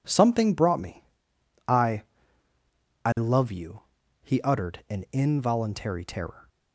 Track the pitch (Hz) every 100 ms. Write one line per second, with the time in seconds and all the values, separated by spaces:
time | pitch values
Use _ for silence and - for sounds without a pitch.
0 | - - 233 233 220 175 170 165 - -
1 | _ _ _ _ _ _ - 123 120 107
2 | _ _ _ _ _ _ _ _ _ _
3 | 117 117 113 131 123 92 82 98 _ _
4 | _ _ - 131 135 131 90 - _ 202
5 | 180 135 143 147 120 117 110 98 110 87
6 | 90 - 85 - - _ _